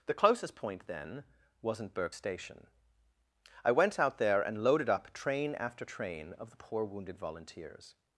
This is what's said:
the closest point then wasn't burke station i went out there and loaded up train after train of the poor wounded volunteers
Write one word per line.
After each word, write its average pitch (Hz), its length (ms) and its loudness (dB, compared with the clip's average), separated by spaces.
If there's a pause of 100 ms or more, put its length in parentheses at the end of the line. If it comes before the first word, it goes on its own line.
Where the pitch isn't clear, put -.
the 156 60 0
closest 214 420 4
point 98 320 -6
then 85 360 -8 (380)
wasn't 110 320 -4
burke 90 220 -2
station - 540 -8 (960)
i 120 80 6
went 185 260 4
out - 200 2
there 101 220 4
and 107 220 -2
loaded 131 260 4
up 98 240 0
train 147 420 -4
after 120 300 -6
train 87 540 -8
of 113 120 -12
the - 60 -20
poor 110 280 -4
wounded 95 340 -8
volunteers 80 760 -12 (240)